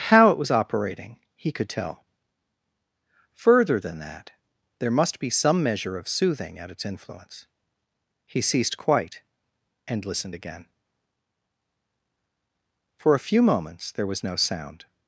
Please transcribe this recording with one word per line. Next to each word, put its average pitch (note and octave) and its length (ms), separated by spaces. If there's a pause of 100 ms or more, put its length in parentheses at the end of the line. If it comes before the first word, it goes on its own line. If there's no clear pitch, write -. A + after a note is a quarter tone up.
How A3+ 200
it E3+ 80
was C#3+ 140
operating G#2 680 (160)
he - 160
could - 180
tell, F2 340 (1300)
further A#3 480
than E2 200
that D#2 320 (480)
there A#2+ 100
must D3 300
be C3 100
some E3 320
measure F#2+ 360
of F2 100
soothing C3 500
at F2 120
its - 140
influence. F#2 640 (800)
He B2+ 160
ceased - 360
quite, B2 440 (640)
and G#2 200
listened F#2 300
again. E2+ 340 (2250)
For D3+ 160
a C3+ 60
few A3 200
moments F#2 520
there G#2 140
was G2 180
no F2+ 120
sound. E2 480 (240)